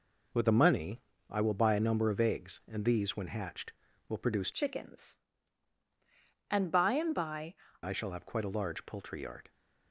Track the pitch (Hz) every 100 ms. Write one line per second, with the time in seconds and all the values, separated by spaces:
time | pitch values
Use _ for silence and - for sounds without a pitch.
0 | _ _ _ 120 117 107 165 110 82 117
1 | _ _ _ 107 107 101 113 104 113 113
2 | 110 104 117 90 - - - 110 104 117
3 | 101 - 92 110 92 - - _ _ _
4 | _ 110 123 107 90 - 285 - - -
5 | - - _ _ _ _ _ _ _ _
6 | _ _ _ _ _ 208 180 180 185 269
7 | 330 262 156 156 160 - - _ 95 95
8 | 104 90 - 113 101 104 92 82 - 101
9 | - 78 64 58 - _ _ _ _